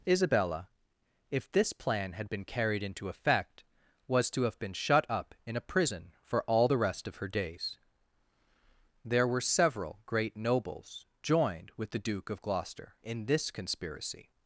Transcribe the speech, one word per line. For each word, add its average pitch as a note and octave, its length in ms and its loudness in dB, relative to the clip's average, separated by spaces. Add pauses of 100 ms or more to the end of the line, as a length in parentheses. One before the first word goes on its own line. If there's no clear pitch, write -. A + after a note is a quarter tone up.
Isabella, G#2+ 600 2 (600)
if C3+ 220 -4
this G#3 220 2
plan G2 400 -2
had G#2 140 -6
been G2 160 -4
carried G#2+ 400 0
into G2 240 -6
effect, - 560 0 (440)
was B2+ 240 4
to C3 120 0
have A2+ 160 -2
been G2 140 -4
shut D3 360 4
up G#2+ 260 -4 (100)
in A#2 100 -8
a A#2+ 60 0
prison G#2 520 0 (100)
for - 200 0
all A2+ 240 6
the C3 120 4
rest G#2 300 0
of F#2+ 100 -8
her G2+ 100 -4
days. F2 500 -4 (1300)
There A#2+ 240 2
were B2 140 0
several A2 640 0
great A2 300 -2
nobles A2 680 -2 (160)
joined C3 560 0
with A2 140 -6
the A#2 80 -2
Duke G2+ 300 -4
of G#2 120 -6
Gloucester - 600 -6
in A2+ 220 -8
this D3 260 -2
conspiracy. F2 800 -10 (140)